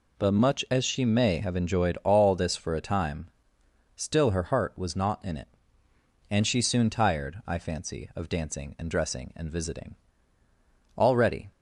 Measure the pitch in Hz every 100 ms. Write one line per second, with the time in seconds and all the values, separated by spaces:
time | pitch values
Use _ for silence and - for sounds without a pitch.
0 | _ _ 101 101 127 143 - 127 135 -
1 | 123 113 120 85 98 90 87 92 87 -
2 | 95 104 101 92 107 - - 80 - 101
3 | 80 78 85 _ _ _ _ _ _ -
4 | - 156 135 95 87 131 95 - 90 98
5 | 98 - 98 76 - _ _ _ _ _
6 | _ _ _ 104 110 123 - 123 113 -
7 | 107 78 69 92 - 87 - 78 - -
8 | - - 82 87 78 73 69 - 85 87
9 | 78 - 62 - 82 82 80 - - -
10 | _ _ _ _ _ _ _ _ _ -
11 | 113 123 110 78 101 _